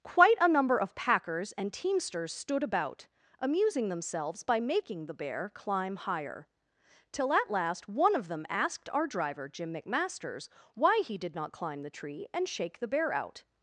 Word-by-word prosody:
Quite 370 Hz, +6 st, +9 dB
a 350 Hz, -, +8 dB
number 275 Hz, -6 st, +5 dB
of 195 Hz, -, -2 dB
packers 190 Hz, -5 st, +1 dB
and 200 Hz, 0 st, -4 dB
teamsters 260 Hz, -, -2 dB
stood 280 Hz, 0 st, -2 dB
about, 290 Hz, -, -2 dB, 0.3 s
amusing 285 Hz, -, +2 dB
themselves 170 Hz, 0 st, -5 dB
by 240 Hz, -3 st, +3 dB
making 240 Hz, -, -2 dB
the 165 Hz, -, -9 dB
bear 165 Hz, +6 st, -6 dB
climb 195 Hz, -1 st, -2 dB
higher, -, -, -5 dB, 0.6 s
till 275 Hz, +1 st, 0 dB
at 415 Hz, +8 st, +4 dB
last 175 Hz, -1 st, -1 dB
one 335 Hz, -, +4 dB
of 210 Hz, -, -2 dB
them 160 Hz, -2 st, -6 dB
asked 335 Hz, -, -1 dB
our 290 Hz, +4 st, +1 dB
driver, 145 Hz, -, -4 dB
Jim 165 Hz, +3 st, -8 dB
McMasters, 365 Hz, -, -4 dB, 0.3 s
why 360 Hz, -, +5 dB
he 210 Hz, -, -6 dB
did 180 Hz, -2 st, -7 dB
not 155 Hz, -2 st, -5 dB
climb 150 Hz, -5 st, -7 dB
the 145 Hz, -, -10 dB
tree 150 Hz, 0 st, -10 dB
and 360 Hz, +1 st, 0 dB
shake 175 Hz, -, -5 dB
the 240 Hz, -, -4 dB
bear 295 Hz, +6 st, +1 dB
out. -, -, -4 dB
210 Hz, 175 wpm, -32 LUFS, -, 0.6 s, Quite